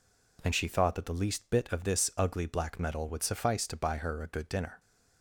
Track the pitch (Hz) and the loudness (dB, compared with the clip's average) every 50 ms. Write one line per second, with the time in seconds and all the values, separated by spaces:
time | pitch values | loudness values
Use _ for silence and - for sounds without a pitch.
0 | _ _ _ _ _ _ _ - - 90 85 - - 85 - - 92 87 82 - | _ _ _ _ _ _ _ -2 -2 0 2 2 0 0 4 4 4 4 4 0
1 | 92 - 85 85 98 104 104 - - _ - 120 - - - 87 87 98 92 - | -4 -4 -2 0 0 0 -2 -4 -2 _ 2 2 2 2 -4 -2 0 0 2 2
2 | - - - - 95 90 - 90 85 82 - 87 80 82 - - 85 80 76 78 | 2 0 2 2 2 2 2 0 -2 0 0 -2 -2 -2 -2 -2 -2 -2 0 -2
3 | 80 78 82 78 - - - - - 120 113 101 - - - 78 - 80 78 76 | -4 -4 -4 -4 -2 -2 -2 0 2 2 2 2 -2 -4 -4 -2 0 0 0 0
4 | 80 82 76 76 80 78 - 78 78 - - 95 85 - - - _ _ _ _ | -2 -4 -4 -4 -6 -6 -6 -6 -4 -2 -2 -2 -2 -4 -8 -18 _ _ _ _
5 | _ _ _ _ | _ _ _ _